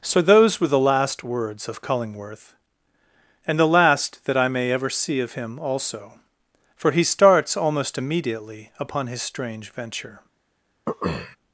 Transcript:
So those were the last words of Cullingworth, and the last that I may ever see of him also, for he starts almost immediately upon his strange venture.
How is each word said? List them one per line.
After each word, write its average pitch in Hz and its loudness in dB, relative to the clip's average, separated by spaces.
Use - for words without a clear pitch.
So - 2
those 208 6
were 175 2
the 139 2
last 135 2
words 117 -6
of 110 -12
Cullingworth, 107 -8
and 156 -2
the 160 6
last 160 4
that 135 -2
I 127 2
may 127 -2
ever 131 -2
see 139 -4
of 120 -6
him 120 -10
also, 131 -8
for - 0
he 160 2
starts 185 4
almost 151 -2
immediately 113 -6
upon 139 -6
his 120 -10
strange 110 -10
venture. - -12